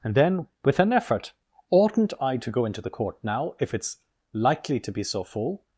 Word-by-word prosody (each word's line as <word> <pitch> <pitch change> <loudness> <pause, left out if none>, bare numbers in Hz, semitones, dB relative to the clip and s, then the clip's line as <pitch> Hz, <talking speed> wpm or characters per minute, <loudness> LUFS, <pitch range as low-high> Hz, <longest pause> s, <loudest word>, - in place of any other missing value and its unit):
And 110 - -3
then, 165 +4 +4 0.2
with 140 +4 +4
an 195 +7 +5
effort, 245 - +1 0.4
"Oughtn't 210 +3 +5
I 130 -1 +1
to 115 - -7
go 120 +1 +1
into 105 -3 -5
the - - -7
court - - -5
now, - - -3
if - - -2
it's - - -4 0.3
likely 130 +3 +1
to 105 - -8
be 100 +1 -4
so 95 -2 -3
full?" 110 - -5
135 Hz, 210 wpm, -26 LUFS, 110-185 Hz, 0.4 s, an